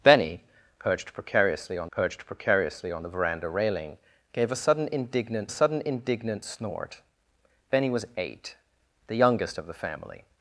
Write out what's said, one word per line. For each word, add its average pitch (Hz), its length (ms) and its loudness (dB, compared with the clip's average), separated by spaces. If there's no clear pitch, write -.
Benny, 104 380 8
perched - 340 -2
precariously 98 640 0
on 85 140 -6
perched - 340 -4
precariously 92 640 0
on 82 120 -6
the 87 60 -10
veranda 85 400 -2
railing, 85 500 -4
gave 120 180 0
a 127 60 -2
sudden 151 340 0
indignant 113 600 -4
sudden 151 340 0
indignant 117 640 -4
snort. - 560 -10
Benny 135 200 2
was 117 160 0
eight, - 380 -8
the 110 80 -2
youngest 120 420 4
of 80 80 -10
the 85 60 -12
family. - 540 -10